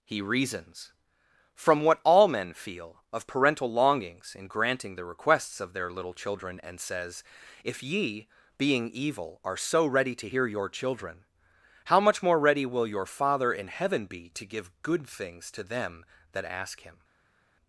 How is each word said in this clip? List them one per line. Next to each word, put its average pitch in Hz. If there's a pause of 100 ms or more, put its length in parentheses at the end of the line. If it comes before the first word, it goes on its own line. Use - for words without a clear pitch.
He 107
reasons 101 (600)
from 151
what 160
all 190
men 98
feel 85 (100)
of 113
parental 135
longings 117
in 95
granting 110
the 90
requests -
of 90
their 90
little 90
children, 92
and 90
says, 87 (400)
"If -
ye, 131 (300)
being 131
evil, 117
are 92
so 165
ready 131
to 110
hear 127
your 101
children, 104 (600)
how 175
much 208
more 175
ready 143
will 120
your 101
Father 135
in 98
heaven 156
be 85
to -
give 98 (120)
good 156
things 87
to 104
them 95 (260)
that 95
ask 92
him." 85 (720)